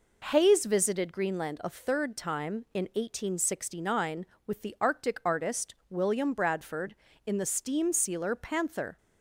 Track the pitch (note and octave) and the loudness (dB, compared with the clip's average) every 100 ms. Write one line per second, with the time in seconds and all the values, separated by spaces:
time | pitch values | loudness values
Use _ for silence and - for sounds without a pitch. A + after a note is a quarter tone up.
0 | _ _ - D4 F#4 G#4 G#3+ G#3 G3 F#3+ | _ _ 2 6 8 6 6 2 2 0
1 | F3 F#3+ F#3+ F#3 D#3 D3+ F3 - - C#4 | -2 -2 -2 0 -4 -4 -6 -4 0 0
2 | C#4+ G#3+ E3+ D3+ D3+ G#3+ - G3 F#3 G#3 | 0 -4 -4 -2 -2 -6 -4 -4 -2 -4
3 | A#3 - G3 F3+ - F#3+ - F3 F3+ A3+ | -4 -4 -4 0 0 -2 -6 -6 -2 0
4 | E3 D#3+ F#3+ _ - G#3 G#3 - A3+ D4 | 0 -4 -10 _ -8 -6 -6 0 0 2
5 | B3 - F3 E3 E3 A#3+ - - _ F3+ | -4 -2 0 0 0 -4 -6 -12 _ 0
6 | F#3+ A3+ C#4+ A3 E3+ D#3+ - D#3 F#3+ - | 2 2 0 2 0 0 -4 -6 -6 -12
7 | _ _ - G3+ F#3+ - - C#4+ E4 E4 | _ _ -2 0 0 -2 -2 0 2 2
8 | - E3+ F3 A#3 - D#4 E4 - B2 - | 0 -2 -2 -4 -2 -2 -2 -4 -6 -8
9 | _ _ | _ _